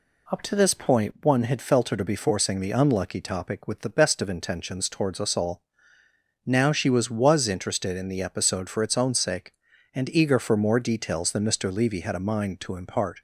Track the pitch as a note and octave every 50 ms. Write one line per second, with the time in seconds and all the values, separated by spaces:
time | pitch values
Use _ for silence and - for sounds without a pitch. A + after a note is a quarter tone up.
0 | _ _ _ _ _ - - - - - G#3+ G3+ G3 F3+ - - - - C3 A2+
1 | G#2+ - - - - D3 C#3 B2 A#2 A2+ C3+ A#2 - - D3+ B2+ A#2 - A#2+ G2+
2 | F#2+ G2 G#2 - - - G#2 G2 - - G2 F#2+ F#2+ G2 A2 B2 C#3+ D3 B2 G2
3 | F2+ - - F#2 - - G2+ F2+ E2+ - G2+ - - - A2 _ - G#2+ - -
4 | D#3 - - - G#2+ F#2+ F#2 F2 - - F#2 E2+ - - F#2+ F#2 - - - -
5 | G#2 F#2+ F2 - G#2 - - A2 F2 F2 F2 _ _ _ _ _ _ _ _ _
6 | _ _ _ _ _ _ _ _ _ A#2+ B2+ B2+ C3+ D3 D3 - - C3+ B2 B2
7 | A2 A#2 A2+ A2 B2 C#3+ E3 D#3 B2+ G#2+ F#2+ F2 - - - - - G2 F2+ F#2
8 | F#2 F#2+ F#2+ F#2 F#2 F2+ _ G#2+ - - G#2 F#2 F#2+ - - G#2+ G#2+ G#2+ - B2
9 | B2+ C3 B2 - - - F#2 F2+ _ - _ _ _ _ _ _ _ _ _ C3+
10 | C3 C#3 - D3+ D#3+ C#3+ C3+ A#2+ - - A2+ G#2 G#2 G#2+ A2+ B2 A#2+ B2 A2+ G#2+
11 | - - F2 D#2+ F2 - - G#2 G#2 A2 - - - G2 F#2 G#2 A#2+ A2+ G#2 F2
12 | E2 G#2+ F#2+ F2+ F#2 G#2 A2 G#2+ G#2 G2 F2+ - - - F#2+ F2+ F2+ - - B2
13 | G#2 F2+ G2 -